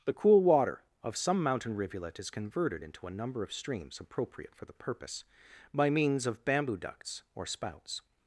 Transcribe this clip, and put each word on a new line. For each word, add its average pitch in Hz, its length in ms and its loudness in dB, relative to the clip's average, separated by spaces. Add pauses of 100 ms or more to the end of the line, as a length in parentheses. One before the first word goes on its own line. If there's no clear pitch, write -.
The 127 80 0
cool 208 280 8
water 143 400 6 (220)
of 113 120 -6
some 180 280 2
mountain 127 320 0
rivulet 95 440 -4
is 98 120 -10
converted 107 520 -4
into 80 240 -14
a 87 60 -8
number 113 320 -6
of 90 80 -8
streams 90 480 -8
appropriate - 560 -8
for - 120 -16
the - 60 -20
purpose, - 520 -10 (500)
by 143 160 4
means 143 360 2
of 113 180 -4
bamboo 139 320 0
ducts - 480 -12 (100)
or - 120 -8
spouts. - 560 -10 (240)